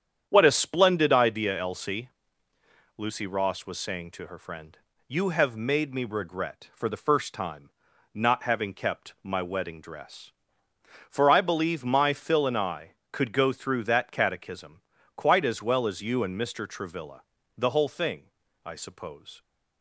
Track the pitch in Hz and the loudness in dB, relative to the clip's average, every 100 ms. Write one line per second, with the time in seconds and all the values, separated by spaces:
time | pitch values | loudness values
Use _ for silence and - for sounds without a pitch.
0 | _ _ _ 202 185 - - 165 185 180 | _ _ _ 8 8 6 -2 4 6 6
1 | 147 131 117 107 104 92 92 90 - 101 | 6 6 6 2 -2 -2 -4 -6 -6 -8
2 | 127 _ _ _ _ _ _ _ _ - | -8 _ _ _ _ _ _ _ _ -8
3 | 107 - 98 95 95 90 - 90 - 90 | -8 -6 -4 0 0 -2 -10 -10 -6 -6
4 | 85 - 85 85 - 82 78 _ _ _ | -8 -12 -14 -14 -12 -12 -14 _ _ _
5 | _ 139 196 160 143 113 117 147 147 131 | _ -4 -2 2 0 0 -2 0 -2 -4
6 | 120 107 87 92 82 - - _ 113 98 | -4 -4 -6 -6 -6 -8 -20 _ -4 -2
7 | - 143 - - 90 76 71 _ _ _ | 2 0 0 -6 -8 -8 -20 _ _ _
8 | _ 104 120 123 123 110 104 92 104 87 | _ 0 2 2 0 -2 -2 -4 -4 -4
9 | - _ 95 95 90 95 87 82 80 78 | -12 _ -4 -4 -2 -4 -4 -10 -16 -16
10 | - - - _ _ _ _ _ _ - | -16 -20 -20 _ _ _ _ _ _ -20
11 | - - 143 165 180 160 160 165 123 135 | -10 4 6 6 4 0 0 -2 0 2
12 | 143 139 - 160 139 120 95 78 82 _ | 2 0 0 0 2 0 -2 -4 -14 _
13 | _ - 123 127 135 127 - 127 107 117 | _ -4 -2 2 0 0 -4 -4 0 0
14 | - - 104 92 - 90 78 78 _ _ | 0 0 0 0 -12 -14 -14 -20 _ _
15 | _ - 147 190 135 107 107 127 113 90 | _ -2 2 4 2 -2 0 0 0 -4
16 | 104 123 98 92 117 - 101 - 120 85 | -4 -2 -2 -4 -6 -6 -10 -8 -10 -8
17 | 76 65 _ _ _ - 120 135 147 - | -12 -16 _ _ _ -4 0 0 -2 -2
18 | 165 78 _ _ _ _ 85 82 - 87 | -6 -6 _ _ _ _ -14 -12 -14 -12
19 | 87 76 110 - _ _ _ _ | -14 -14 -20 -20 _ _ _ _